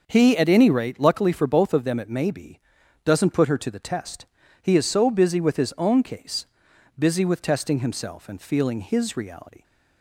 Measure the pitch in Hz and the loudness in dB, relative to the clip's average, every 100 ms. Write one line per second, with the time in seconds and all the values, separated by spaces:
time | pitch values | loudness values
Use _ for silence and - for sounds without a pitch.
0 | _ 226 247 220 160 196 254 127 120 127 | _ 4 4 4 4 6 6 4 -4 2
1 | 147 - 196 170 143 147 196 151 127 120 | 2 2 -2 -2 0 2 2 0 -2 -6
2 | 104 120 175 131 78 87 _ _ _ _ | -6 -6 -6 -6 -16 -20 _ _ _ _
3 | - 156 185 - 143 139 - 101 - 180 | 0 2 2 2 0 0 -6 -12 -10 -10
4 | - - - _ _ _ - 175 - 202 | -10 -18 -20 _ _ _ 2 2 2 0
5 | 247 202 180 175 160 147 127 - 175 254 | 2 2 0 2 -2 -2 -4 -2 0 0
6 | - 98 - - - _ _ _ _ - | 0 -10 -10 -12 -12 _ _ _ _ -2
7 | 156 165 185 175 - 143 - 143 120 - | -2 0 -2 -2 -2 -4 -2 -4 -4 -8
8 | 101 87 - 101 - 143 131 113 95 233 | -12 -14 -16 -18 -6 -2 -2 -4 -4 -4
9 | 226 - 98 85 - - _ _ _ _ | -4 -8 -12 -16 -20 -20 _ _ _ _